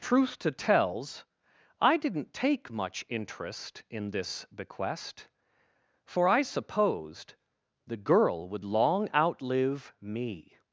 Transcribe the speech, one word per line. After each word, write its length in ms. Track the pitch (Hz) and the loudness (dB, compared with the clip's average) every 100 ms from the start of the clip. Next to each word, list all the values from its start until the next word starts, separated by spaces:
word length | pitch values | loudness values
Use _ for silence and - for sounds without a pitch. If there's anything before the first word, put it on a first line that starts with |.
Truth 380 | - 254 254 - | 4 2 2 0
to 120 | 165 | -4
tells, 720 | - - 180 95 98 143 - - _ _ _ _ _ | -2 4 4 4 -2 -8 -14 -18 _ _ _ _ _
I 160 | 247 | 4
didn't 380 | 320 285 170 - | 4 0 -4 -6
take 380 | - 269 285 - | -2 0 0 -2
much 340 | 113 92 - - | -4 -4 -6 -6
interest 760 | 117 104 - 87 - - - - | -6 -6 -8 -8 -8 -14 -16 -12
in 220 | 110 104 | -6 -4
this 340 | 98 90 - - | -4 -6 -10 -12
bequest, 720 | 101 95 - 98 160 - - - _ _ _ _ _ _ _ | -14 -12 -6 -4 -4 -10 -16 -20 _ _ _ _ _ _ _
for 240 | _ 185 180 | _ 2 4
I 140 | 233 | 4
supposed 920 | 277 139 - - 208 95 78 82 - - _ _ _ _ | 2 -4 -4 0 2 0 -6 -14 -20 -20 _ _ _ _
the 120 | - 117 | -12 -8
girl 520 | 101 185 180 85 90 | 4 6 6 2 -6
would 160 | 101 | -6
long 460 | 101 107 127 190 214 | 0 2 4 2 2
outlive 800 | 151 165 - 127 131 131 139 - _ | 2 2 0 -2 0 0 -2 -12 _
me. 580 | 104 110 123 90 - _ _ | -8 -6 -6 -8 -14 _ _